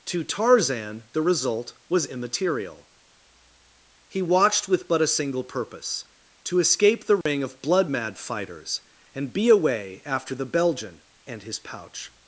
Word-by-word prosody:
To 175 -2 -3
Tarzan 135 - +2
the 155 - 0
result 130 -9 0
was 180 -2 +2
immaterial. 125 +9 -4 1.2
He 190 - -4
watched 195 +4 +4
with 185 -2 0
but 165 -1 +2
a 160 - +4
single 140 -4 0
purpose, 125 - -6 0.4
to 180 - 0
escape 205 +6 +5
the 205 - +5
ring 150 -7 -1
of 130 0 -9
blood 175 +2 +2
mad 110 -7 -4
fighters - - -6 0.3
and 135 -1 -6
be 220 +4 +1
away 115 - +3
after 130 -2 -4
the 135 0 -6
Belgian 140 - -1 0.3
and - - -11
his - - -6
pouch. - - -12
155 Hz, 145 wpm, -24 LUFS, 130-185 Hz, 1.2 s, escape